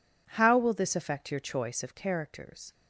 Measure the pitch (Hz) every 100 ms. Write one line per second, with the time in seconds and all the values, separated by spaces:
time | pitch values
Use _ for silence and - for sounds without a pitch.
0 | _ _ _ - 226 247 233 196 185 175
1 | - 143 - 143 - 139 117 - 127 -
2 | 196 175 151 - - - - _